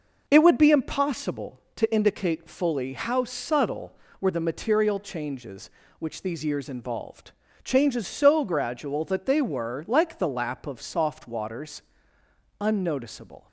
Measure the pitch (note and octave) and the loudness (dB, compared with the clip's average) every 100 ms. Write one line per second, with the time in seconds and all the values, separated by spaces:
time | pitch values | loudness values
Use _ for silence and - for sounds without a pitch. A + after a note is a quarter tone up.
0 | _ _ _ D4 E4 A#3+ D4+ D4 C#4 - | _ _ _ 8 8 6 6 6 2 -2
1 | C#4+ B3 - A#2+ G2+ - _ - A3+ A3 | -2 -2 -6 -6 -10 -12 _ -2 0 2
2 | G#3 - F3+ D#3+ - - F3 C#3+ C3 C3+ | 2 0 -2 -2 -8 -4 -2 0 -4 -6
3 | - B3+ B3 - - D4+ G3 G#2 F#2+ - | -4 -2 -4 -8 0 0 2 -2 -10 -16
4 | - - F#3+ E3 E3 D#3 - G#3+ G#3 G3+ | -20 -2 -2 0 -2 -4 0 2 2 0
5 | G3+ E3+ D3+ C3+ A2 G2 - _ _ _ | -6 -8 -6 -6 -8 -14 -16 _ _ _
6 | D#3+ - F#3+ E3 D3+ C#3+ C3+ B2+ A#2+ A2+ | -8 -4 -6 -2 -2 -2 -4 -8 -4 -6
7 | - - - _ _ _ - C4 D4 A#3 | -6 -16 -20 _ _ _ 2 4 4 2
8 | G3 - C#4+ D#4 A3 D#3 B2 B2 D3 D3 | -6 4 6 6 2 0 0 -4 -4 -4
9 | D#3+ F#3 F#3+ D4+ A#3 C3 A#2 C3 F3 C4 | -2 -2 0 0 0 -2 -4 -6 0 0
10 | F4 - E3 B2 A#2+ C3 - B2+ - F3 | 0 -2 -2 0 -4 -4 -8 -10 -6 -2
11 | D#3 - - A2+ A2 A#2 D3+ - _ _ | -2 -2 -8 -6 -6 -8 -10 -14 _ _
12 | _ _ _ _ _ _ G#3+ G#3+ F3+ C#3+ | _ _ _ _ _ _ -2 0 0 -2
13 | A#2+ - G2+ C#2 _ | -4 -14 -16 -18 _